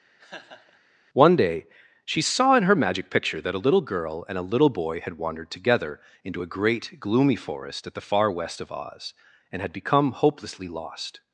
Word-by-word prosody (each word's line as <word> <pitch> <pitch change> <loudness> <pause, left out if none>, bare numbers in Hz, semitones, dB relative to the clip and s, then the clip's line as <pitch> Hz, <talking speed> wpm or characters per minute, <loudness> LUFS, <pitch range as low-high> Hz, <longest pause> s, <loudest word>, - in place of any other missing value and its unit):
One 155 +7 +8
day 80 - 0 0.4
she 160 - 0
saw 255 - +4
in 255 - +6
her 205 +3 +6
Magic 90 - -1
Picture - - -1
that 90 - -4
a 95 - -5
little 195 +8 +5
girl 80 - -6
and 95 - -5
a 90 0 -6
little 145 +8 +4
boy 80 -9 -5
had 90 -4 -10
wandered 80 0 -7
together 90 -6 0 0.2
into 90 - -8
a 90 - -6
great, 110 +5 -2
gloomy 125 +6 +3
forest 70 -8 -9
at - - -15
the - - -8
far 105 +1 +1
west 85 -3 -7
of - - -11
Oz - - -10 0.4
and - - -8
had - - -6
become 140 -2 +1
hopelessly 140 -9 -1
lost. 80 -1 -10
100 Hz, 185 wpm, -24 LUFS, 85-140 Hz, 0.4 s, One